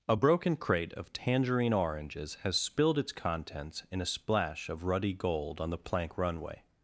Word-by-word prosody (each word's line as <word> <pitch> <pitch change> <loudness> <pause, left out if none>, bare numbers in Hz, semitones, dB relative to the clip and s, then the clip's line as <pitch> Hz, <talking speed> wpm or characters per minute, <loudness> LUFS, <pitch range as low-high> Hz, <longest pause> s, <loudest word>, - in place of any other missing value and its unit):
A 115 - +6
broken 165 - +5
crate 85 - 0
of - - -10
tangerine 125 -2 +2
oranges 75 -5 -2
has - - -1
spilled 155 +1 +4
its 140 - 0
contents 80 -2 -5
in 95 - -3
a 90 - -3
splash - - 0
of 80 +3 -6
ruddy 95 +2 +1
gold 85 -5 -3
on 80 +1 -3
the 85 - -3
plank 85 -3 -4
runway. 85 -4 -3
90 Hz, 175 wpm, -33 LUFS, 80-125 Hz, -, A